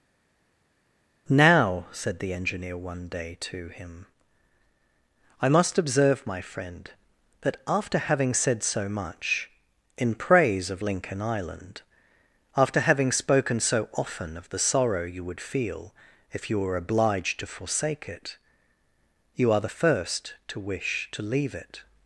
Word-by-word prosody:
"Now," 140 - +7
said 85 - -6
the 95 0 -5
engineer 90 0 -5
one 90 0 -11
day 85 -1 -9
to 90 -2 -9
him, 90 +1 -17 1.4
"I 130 - +4
must 170 +5 +5
observe, 140 -6 +3
my 95 -1 -6
friend, 90 -1 -12 0.5
that - - -2
after 200 +6 0
having 140 -5 +1
said 120 -2 +2
so 100 -2 0
much, 100 -1 -3 0.5
in 120 -3 0
praise 105 - +4
of 95 +2 -7
Lincoln 95 -1 -5
Island, 105 -7 -7 0.8
after 135 -1 +4
having 140 -5 +4
spoken 130 -3 +2
so - - +2
often 80 +1 -6
of 85 - -15
the 95 - -6
sorrow 125 -10 +2
you 90 +1 -10
would 90 0 -9
feel - - -6 0.4
if - - -8
you 110 -3 0
were 95 -1 -2
obliged 105 +1 0
to - - -7
forsake 150 0 -4
it, - - -11 1.0
you 125 -3 +2
are 105 -1 +3
the 110 - -5
first - - 0
to - - -8
wish 100 -3 -4
to - - -7
leave 135 +6 -2
it." - - -13
105 Hz, 140 wpm, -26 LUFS, 90-135 Hz, 1.4 s, Now